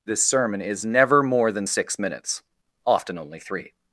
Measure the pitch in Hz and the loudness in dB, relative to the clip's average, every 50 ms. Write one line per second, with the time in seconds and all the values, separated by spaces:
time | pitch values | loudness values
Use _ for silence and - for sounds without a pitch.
0 | _ 107 110 101 - - 135 131 123 107 101 98 90 101 104 92 104 113 113 127 | _ -4 -2 0 0 2 2 2 0 0 -2 -4 -4 -6 -6 -6 -4 0 4 4
1 | 135 123 143 143 139 131 127 123 113 113 98 104 98 95 - 107 95 - - - | 6 6 6 4 4 4 2 2 2 2 0 0 -4 -2 -2 -2 -2 -2 -4 -4
2 | 101 92 76 62 _ - - - _ _ _ _ _ _ _ _ _ 123 113 92 | -4 -4 -4 -6 _ -8 -10 -10 _ _ _ _ _ _ _ _ _ 2 2 2
3 | - - 90 82 78 73 80 80 - - 98 87 90 - _ _ _ _ | 0 -4 -10 -10 -10 -12 -14 -16 -10 -8 -8 -8 -8 -10 _ _ _ _